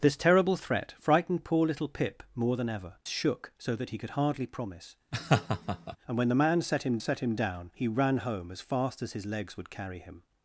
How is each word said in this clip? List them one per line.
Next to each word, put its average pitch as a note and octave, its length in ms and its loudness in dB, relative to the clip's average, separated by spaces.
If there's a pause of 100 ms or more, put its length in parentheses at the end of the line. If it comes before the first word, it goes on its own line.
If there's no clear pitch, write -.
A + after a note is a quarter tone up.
This C#3+ 160 4
terrible F#3 400 6
threat - 420 -2
frightened E3+ 440 2
poor E3 240 4
little D#3 200 -2
Pip - 360 -2 (100)
more B2 240 2
than A#2+ 120 0
ever. F#2 260 -6 (120)
Shook - 500 -2
so - 200 -2
that B2 120 -6
he A2+ 80 -6
could G#2+ 140 -8
hardly C#3+ 340 0
promise, G2 500 -10 (1120)
and A#2+ 120 -2
when B2 100 2
the B2 60 2
man D#3+ 260 4
set D3+ 220 -2
him A#2+ 160 0
set C3 220 -4
him A2+ 160 -2
down F2+ 400 -4
he B2+ 120 -2
ran C3 320 2
home G2 320 -4
as F2+ 100 -10
fast C3 420 -2
as A2 100 -8
his G2+ 140 -6
legs G#2 300 -6
would F#2 120 -12
carry F#2+ 300 -10
him. E2+ 240 -18 (220)